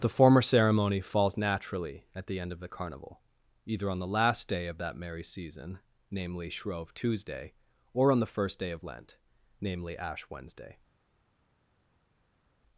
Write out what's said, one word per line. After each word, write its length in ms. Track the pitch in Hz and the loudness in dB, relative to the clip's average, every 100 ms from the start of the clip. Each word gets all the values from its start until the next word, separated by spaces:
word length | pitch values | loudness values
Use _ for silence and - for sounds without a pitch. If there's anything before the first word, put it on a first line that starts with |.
The 80 | 117 | 0
former 320 | - 131 131 | 8 10 10
ceremony 580 | - 123 110 107 101 98 | 8 6 6 4 4 0
falls 380 | - 104 101 101 | 0 2 2 2
naturally 680 | 104 98 - 95 82 73 _ | 0 -2 -4 -6 -6 -8 _
at 100 | 92 | -12
the 140 | 95 95 | -6 -6
end 120 | 90 | -4
of 80 | 87 | -8
the 80 | 87 | -10
Carnival, 540 | - 87 69 - - _ _ _ _ - | -8 -8 -8 -14 -18 _ _ _ _ -6
either 200 | 107 98 | -2 -2
on 120 | 90 | -2
the 80 | 90 | -2
last 400 | 107 117 120 - | 4 4 2 -4
day 180 | 90 | -4
of 140 | 87 85 | -4 -6
that 180 | 85 62 | -6 -6
merry 260 | 87 82 | -8 -8
season, 540 | 82 - 82 73 73 95 _ _ _ | -10 -10 -10 -12 -12 -12 _ _ _
namely 400 | 98 87 87 85 | -6 -4 -6 -6
Shrove 420 | - 104 87 82 | -6 -6 -6 -8
Tuesday, 580 | - 120 107 - 67 78 _ _ _ _ | -4 -2 -2 -4 -10 -10 _ _ _ _
or 180 | 123 139 | 4 4
on 80 | 127 | 4
the 60 | |
first 320 | 110 - 98 - | 2 0 -2 -2
day 140 | 92 | -6
of 120 | 82 | -6
Lent, 360 | 87 58 - - _ _ _ _ | -10 -14 -16 -20 _ _ _ _
namely 380 | 101 90 85 82 | -6 -4 -6 -6
Ash 260 | 85 76 - | -8 -8 -10
Wednesday. 480 | 71 67 - 58 - _ _ _ _ _ _ _ _ _ _ _ _ _ _ _ _ _ _ _ | -14 -12 -16 -16 -18 _ _ _ _ _ _ _ _ _ _ _ _ _ _ _ _ _ _ _